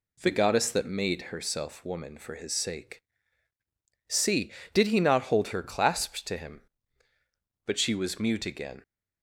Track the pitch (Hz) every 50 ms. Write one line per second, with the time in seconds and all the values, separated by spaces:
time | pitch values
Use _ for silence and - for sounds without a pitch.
0 | _ _ _ _ - - 98 - 104 104 107 117 - - - 101 - - 95 98
1 | 101 95 87 85 - - - 80 - - - 87 76 76 - - _ 90 90 85
2 | 76 69 76 73 - - 80 82 85 78 - - - 95 85 76 - _ - -
3 | _ _ _ _ _ _ _ _ _ _ _ _ _ _ _ _ _ _ _ _
4 | _ _ - - - 214 208 135 92 - - - - - _ 190 220 214 220 202
5 | 175 151 135 127 127 - 120 107 104 - - 95 - - - - 101 139 170 -
6 | - - - - - - 95 82 80 73 76 - _ _ _ _ _ _ _ _
7 | _ _ _ _ _ _ _ _ _ _ _ _ _ - 104 - - - 107 95
8 | 92 90 - - 110 113 113 104 - 95 - - 73 69 65 65 _ _ _ _
9 | _ _ _ _